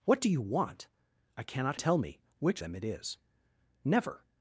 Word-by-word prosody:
"What 255 +5 +6
do 245 - +5
you 165 -8 +3
want? 100 - -1 0.5
I - - -6
cannot 135 +2 -2
tell 170 +2 +4
me 135 - -4 0.2
which - - +2
them 85 0 -7
it 95 - -8
is." 110 -4 -4 0.7
"Never." - - +2
135 Hz, 175 wpm, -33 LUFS, 105-175 Hz, 0.7 s, What